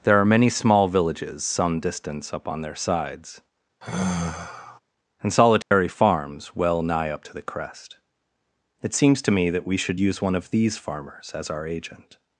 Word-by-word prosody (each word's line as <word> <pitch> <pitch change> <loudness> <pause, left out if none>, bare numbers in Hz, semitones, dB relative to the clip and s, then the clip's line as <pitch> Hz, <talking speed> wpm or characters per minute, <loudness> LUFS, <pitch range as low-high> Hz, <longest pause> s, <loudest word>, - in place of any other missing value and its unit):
There 105 -1 +7
are 100 - +4
many 110 +3 +6
small 105 -4 +4
villages 90 -3 -2
some 85 -2 0
distance 75 -1 -7
up - - -8
on 80 - -5
their 75 -1 -9
sides, - - -5 1.8
and 105 - -2
solitary 105 -5 +5
farms 75 -8 0
well 85 -1 +1
nigh 80 -2 -1
up 75 - -10
to - - -17
the - - -11
crest. - - -11 0.8
It - - -5
seems 140 -2 +5
to - - +1
me 90 -3 +2
that 90 +1 -4
we 95 +1 0
should 95 0 -2
use 95 -1 0
one 95 -2 0
of 90 -1 -4
these 110 -1 +1
farmers 75 -8 -11
as - - -7
our 80 0 -6
agent. 80 0 -11
90 Hz, 170 wpm, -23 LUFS, 80-105 Hz, 1.8 s, There